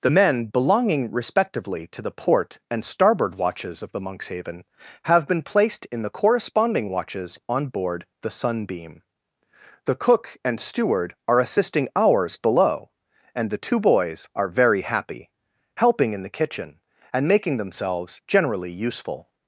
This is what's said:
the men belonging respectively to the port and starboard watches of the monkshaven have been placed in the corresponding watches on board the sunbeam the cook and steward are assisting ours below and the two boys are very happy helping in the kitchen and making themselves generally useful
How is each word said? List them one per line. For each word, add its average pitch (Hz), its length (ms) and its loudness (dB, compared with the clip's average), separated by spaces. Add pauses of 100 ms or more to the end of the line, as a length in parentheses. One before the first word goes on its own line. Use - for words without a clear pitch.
the 131 80 2
men 143 380 4
belonging 147 640 0
respectively 101 760 -4
to - 140 -14
the 107 140 -6
port - 440 0 (120)
and 113 140 -4
starboard 156 500 2
watches 90 480 -4
of 101 80 -12
the 104 80 -6
monkshaven 90 640 -10 (400)
have 165 240 4
been 170 160 0
placed - 440 0
in 117 160 -6
the 104 60 -4
corresponding 220 800 0
watches 92 480 -6 (120)
on 135 180 -2
board 90 380 -4 (160)
the 110 100 -4
sunbeam 98 720 -6 (800)
the 127 140 0
cook - 480 2
and 120 120 0
steward 107 600 -2 (100)
are 120 140 6
assisting 143 560 0
ours 123 400 2
below 117 540 2 (440)
and 123 160 -2
the 208 60 -2
two 233 240 -2
boys 95 560 2
are 101 100 0
very 104 360 4
happy 92 480 -6 (440)
helping 233 380 2
in 98 100 -8
the 92 100 -12
kitchen 82 460 -6 (320)
and 135 160 0
making 185 300 2
themselves 92 680 -6
generally 110 460 0
useful 87 560 -6 (200)